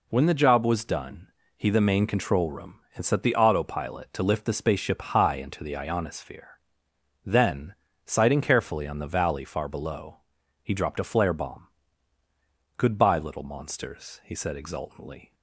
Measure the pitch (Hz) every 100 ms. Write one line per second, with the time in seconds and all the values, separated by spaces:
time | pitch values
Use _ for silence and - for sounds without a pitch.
0 | _ 117 160 151 143 120 117 117 - 80
1 | 65 85 - _ _ _ 107 107 104 98
2 | 104 101 - 95 82 71 - - _ -
3 | - 101 120 113 113 92 78 - 62 -
4 | - - 95 104 - 104 - 101 - 95
5 | - 113 90 69 67 - 76 71 71 87
6 | 80 - - - - - _ _ _ _
7 | _ _ - 113 113 69 78 - _ _
8 | - - 117 143 - 123 - 76 73 73
9 | 78 90 87 69 67 82 73 71 78 76
10 | 78 - _ _ _ _ - 95 80 -
11 | 92 117 98 78 67 - - _ _ _
12 | _ _ _ _ _ _ _ - 123 107
13 | 107 82 78 73 69 71 76 - 67 -
14 | - - _ - - 71 73 90 - -
15 | - 67 - _